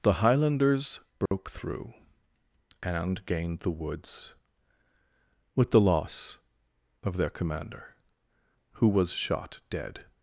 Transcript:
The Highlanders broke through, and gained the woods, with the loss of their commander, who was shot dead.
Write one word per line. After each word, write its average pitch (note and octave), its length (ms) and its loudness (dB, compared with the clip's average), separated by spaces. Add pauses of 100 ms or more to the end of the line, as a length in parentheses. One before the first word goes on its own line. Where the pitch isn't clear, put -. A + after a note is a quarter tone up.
The F#2+ 200 4
Highlanders C#3 760 2 (200)
broke G2 320 -2
through, - 420 -8 (880)
and F2+ 440 -2
gained E2+ 360 -4
the E2+ 160 -2
woods, D#2 580 -8 (1200)
with B2+ 140 4
the A2+ 100 8
loss E2+ 580 0 (640)
of F2+ 140 -4
their D#2+ 120 0
commander, - 680 -8 (800)
who A#2 120 4
was G2 240 4
shot - 480 -6 (100)
dead. - 360 -8 (180)